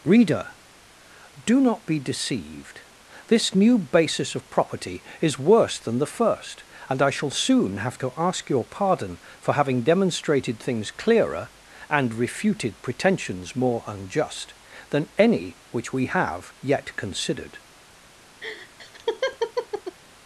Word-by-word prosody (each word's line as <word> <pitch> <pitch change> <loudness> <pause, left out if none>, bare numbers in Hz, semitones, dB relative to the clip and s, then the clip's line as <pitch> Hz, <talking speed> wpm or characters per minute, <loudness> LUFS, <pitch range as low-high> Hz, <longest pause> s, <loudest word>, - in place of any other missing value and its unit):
Reader, 210 - +5 0.9
do 240 +6 +5
not 235 -6 +2
be 160 -2 -1
deceived. 80 - -6 0.5
This 230 +1 +4
new 215 +6 +7
basis 170 -5 +2
of - - -8
property - - -3 0.2
is 160 -3 +1
worse 200 +11 +5
than 115 +2 -3
the 150 - 0
first, - - -2 0.3
and 135 +2 +2
I 140 - +5
shall 150 +2 -3
soon 190 - +2
have 125 +6 -5
to 130 -1 -4
ask 175 +2 -1
your - - +1
pardon 145 - -1 0.2
for - - 0
having 135 -4 +1
demonstrated 155 - +2
things 115 -7 -4
clearer, 230 0 +1 0.4
and 130 -6 +1
refuted 120 - -2
pretensions 125 - -2
more 125 -2 0
unjust, 95 -3 -5 0.3
than 145 +2 -1
any 215 +2 +4
which 120 0 -6
we 130 -1 0
have - - -2
yet - - -1
considered. - - -5
140 Hz, 120 wpm, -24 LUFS, 120-190 Hz, 0.9 s, new